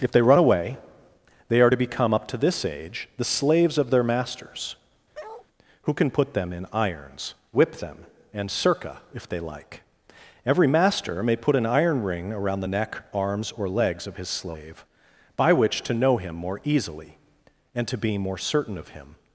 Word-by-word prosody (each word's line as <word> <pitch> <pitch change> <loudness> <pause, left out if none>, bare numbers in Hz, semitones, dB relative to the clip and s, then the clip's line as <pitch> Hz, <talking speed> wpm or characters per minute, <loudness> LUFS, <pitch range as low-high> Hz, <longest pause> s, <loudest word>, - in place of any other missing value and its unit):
If 125 - 0
they 120 - +6
run 135 +6 +8
away, 90 - +4 0.7
they 120 +1 +4
are 120 -1 +9
to 125 - +5
become 120 -2 0
up 110 - 0
to - - -6
this - - +1
age - - -7
the - - -2
slaves 155 +1 +3
of 130 -5 +1
their 125 -2 +4
masters, 125 +1 -4 1.1
who 150 - 0
can 140 -1 +1
put 140 0 0
them 90 -3 -3
in 90 +1 -8
irons, 85 -11 -4 0.2
whip - - +3
them, - - -12 0.3
and 100 -1 -5
circa, - - 0
if - - -13
they 90 - -5
like. 75 -3 -13 0.6
Every 140 +2 +5
master 185 +4 +2
may 115 -1 +2
put 135 +5 +1
an 115 -3 +1
iron 135 +1 +2
ring 95 +2 -4
around 100 -2 -3
the 95 - -4
neck, 100 +3 -3 0.2
arms 100 +2 -2
or 100 -4 -4
legs 95 -5 -1
of - - -11
his 90 0 -8
slave, 80 -4 -8 0.5
by - - +5
which - - +2
to - - -2
know 125 +1 +3
him 85 -5 -9
more 90 +4 -6
easily 80 - -2 0.6
and 120 -1 -3
to 125 - -3
be 105 -1 -2
more 95 -1 -4
certain 110 - -1
of - - -14
him. - - -18
110 Hz, 185 wpm, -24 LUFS, 95-130 Hz, 1.1 s, are